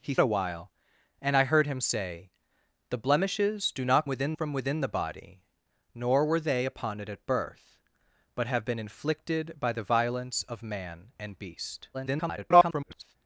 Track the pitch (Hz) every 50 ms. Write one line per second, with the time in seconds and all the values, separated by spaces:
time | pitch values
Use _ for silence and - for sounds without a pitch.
0 | - - 131 - 151 117 104 98 92 90 85 82 98 - _ _ _ _ _ _
1 | _ _ _ _ - 139 139 135 135 123 156 156 143 147 135 131 - - - 110
2 | 98 90 87 85 95 - _ _ _ _ _ _ _ _ _ _ _ _ - 117
3 | 107 127 143 160 185 190 - - 202 208 214 208 - - - - 127 127 127 143
4 | 156 139 135 123 135 147 160 - 160 151 143 135 120 131 147 160 143 113 - 95
5 | 82 80 80 87 87 90 95 92 _ _ _ _ _ _ _ _ _ _ _ 120
6 | 120 123 131 139 156 151 160 165 151 156 131 123 127 131 _ - - 110 104 104
7 | 104 104 101 - _ - 131 113 82 - - - _ _ _ _ _ _ _ _
8 | _ _ _ _ _ _ _ - 117 117 127 120 110 127 120 113 110 104 - -
9 | - 147 156 - _ - 165 160 160 156 - - - 120 113 117 104 - 117 117
10 | 117 120 123 123 127 127 - - - - 120 107 113 107 107 98 92 87 82 85
11 | 90 - _ - 107 104 98 _ 101 90 - - - - - - - - - 131
12 | 131 131 135 156 175 165 170 - - _ 175 175 175 170 165 147 135 _ - _
13 | - _ _ _ _